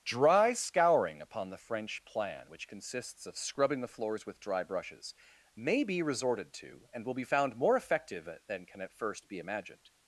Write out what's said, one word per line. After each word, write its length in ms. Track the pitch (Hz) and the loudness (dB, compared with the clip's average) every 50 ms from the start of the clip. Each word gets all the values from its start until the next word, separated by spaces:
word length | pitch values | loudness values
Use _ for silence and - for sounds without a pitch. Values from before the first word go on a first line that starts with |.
| _ | _
Dry 500 | - 113 123 135 151 180 202 214 240 247 | -6 2 6 6 8 8 8 6 6 4
scouring 680 | - - - - 180 170 175 165 131 98 82 78 73 | 0 -6 0 4 6 8 8 8 6 6 2 -2 -8
upon 300 | 76 _ - 110 95 95 | -14 _ -6 -6 -6 -6
the 100 | 95 - | -8 -12
French 420 | - - 113 107 107 104 - - _ | -6 -4 -4 -4 -4 -6 -10 -12 _
plan, 440 | - - 113 104 95 76 67 - | -6 -4 -2 -2 -2 -4 -10 -12
which 220 | - 80 - - - | -16 -16 -16 -16 -14
consists 580 | 107 98 - - - 123 117 - - - - | -14 -14 -12 -8 -8 -8 -8 -8 -16 -14 -14
of 100 | 92 - | -12 -10
scrubbing 440 | - - - - - 139 135 147 127 | -8 -10 -8 2 2 2 2 2 -2
the 80 | 123 - | -4 -8
floors 360 | - - 113 107 107 104 - | -6 -4 -4 -2 -2 -4 -6
with 140 | 104 95 _ | -10 -12 _
dry 240 | - 104 95 92 | -4 -2 -2 -2
brushes, 500 | 90 - 95 90 - - 80 65 - - - _ - - - _ _ _ _ | 0 -2 -4 -4 -4 -6 -16 -14 -16 -16 -16 _ -20 -20 -20 _ _ _ _
may 260 | 104 117 147 208 285 | -6 -2 0 0 0
be 180 | 285 202 185 175 | 0 0 -2 0
resorted 520 | 165 151 131 - 131 127 120 107 90 73 | 0 -2 -2 0 0 0 0 0 -4 -10
to, 340 | - - - - - - - _ | -14 -18 -16 -16 -20 -20 -20 _
and 120 | - 120 104 | -12 -8 -8
will 100 | 127 123 | -6 -6
be 100 | 131 127 | -6 -2
found 320 | - 147 139 139 135 110 | 0 2 2 2 0 -2
more 180 | 120 139 196 254 | 0 2 2 2
effective 540 | 240 - - 165 - - - 104 85 80 85 80 - _ | 2 2 0 -2 -2 -2 -6 -12 -10 -10 -12 -14 -14 _
than 180 | - 104 92 90 | -8 -8 -8 -8
can 160 | - - 101 | -14 -12 -12
at 120 | 95 95 | -12 -12
first 340 | _ - 113 107 95 - _ | _ -6 -6 -6 -6 -8 _
be 120 | _ 98 87 | _ -10 -10
imagined. 520 | 80 90 104 104 92 - - _ _ - _ _ _ | -6 -6 -6 -6 -6 -10 -20 _ _ -20 _ _ _